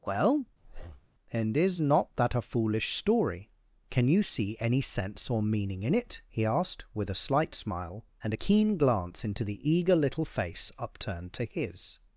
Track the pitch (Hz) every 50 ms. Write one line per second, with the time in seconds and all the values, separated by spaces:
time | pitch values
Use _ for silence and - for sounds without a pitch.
0 | - 101 98 101 135 220 285 302 247 _ _ _ _ - - - - - - -
1 | _ _ _ _ _ _ - 113 110 110 110 143 175 190 180 175 156 139 143 175
2 | - _ _ - 120 120 - 123 - - - 120 110 110 107 110 - - - -
3 | - 196 226 240 175 107 87 90 98 _ _ _ _ _ _ _ _ _ - 127
4 | 120 127 160 208 202 - - - 104 101 113 - 117 117 123 139 131 - - -
5 | 95 101 104 - - - 120 110 107 107 107 107 101 98 98 92 101 120 180 240
6 | - - - - _ _ - 113 110 110 117 151 185 - - - - _ - 107
7 | 101 98 95 - - - 135 147 160 160 - - - 107 90 87 90 85 90 107
8 | - _ _ _ - 107 107 - - - 202 214 214 214 208 160 147 131 117 98
9 | 87 90 90 - - 107 98 - 113 101 104 - - 147 160 175 170 175 185 160
10 | 147 131 - 160 160 - - - 98 87 80 - - - - - 117 - _ -
11 | - - 90 85 90 90 - - 120 - - 175 139 92 90 92 - - - _
12 | _ _ _